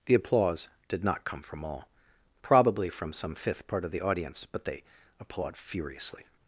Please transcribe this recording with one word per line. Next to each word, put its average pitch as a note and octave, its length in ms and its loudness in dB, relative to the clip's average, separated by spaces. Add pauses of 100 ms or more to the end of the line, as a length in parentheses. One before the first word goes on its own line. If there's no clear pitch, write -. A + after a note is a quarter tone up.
The B2+ 80 6
applause G2 560 2 (180)
did F#2 160 -4
not G2+ 220 0
come D2 180 -8
from D2+ 240 -10
all C#2+ 200 -8 (560)
probably A2 480 6
from D#2+ 240 -6
some E2 220 -6
fifth - 320 -6
part F#2 180 -2
of E2 60 -6
the - 100 -4
audience F2+ 500 -2
but - 140 -6
they C#2 180 -6 (380)
applaud C#2 360 -8
furiously. - 680 -8 (240)